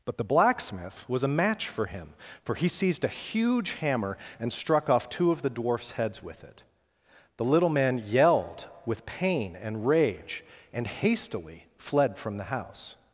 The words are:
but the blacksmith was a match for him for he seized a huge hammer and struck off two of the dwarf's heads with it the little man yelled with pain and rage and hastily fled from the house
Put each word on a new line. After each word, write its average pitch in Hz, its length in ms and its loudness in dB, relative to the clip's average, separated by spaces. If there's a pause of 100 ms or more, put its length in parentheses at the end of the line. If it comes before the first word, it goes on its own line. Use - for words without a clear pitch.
but - 120 -6
the 120 60 -2
blacksmith 120 840 2
was 123 160 0
a 135 40 2
match 175 400 0
for - 180 -2
him 85 280 -12 (300)
for 117 120 -2
he 170 120 0
seized 180 360 0
a 127 60 0
huge 226 640 -2
hammer 117 440 -2 (220)
and 117 120 -4
struck 151 380 0
off 123 200 4
two 175 220 2
of 147 120 -2
the 139 80 0
dwarf's 117 420 -2
heads 110 300 -4
with 82 220 -14
it - 200 -20 (720)
the 117 80 -2
little 160 260 6
man 131 360 2
yelled 113 640 4 (180)
with 113 200 -4
pain 135 500 -2
and 110 300 -6
rage 139 580 2 (280)
and 120 160 -4
hastily 92 760 -2 (120)
fled 135 400 2
from 104 200 -6
the 95 80 -6
house - 500 -8 (180)